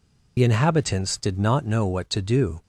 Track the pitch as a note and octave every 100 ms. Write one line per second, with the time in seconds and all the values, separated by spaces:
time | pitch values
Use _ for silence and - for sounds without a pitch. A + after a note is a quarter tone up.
0 | _ _ _ - A#2+ A2 D#3 D#3+ - F#2+
1 | F#2+ - G#2 F#2 G#2 C#3 A#2 A2+ G2+ F2+
2 | - G#2+ G2 B2+ G#2 D#2+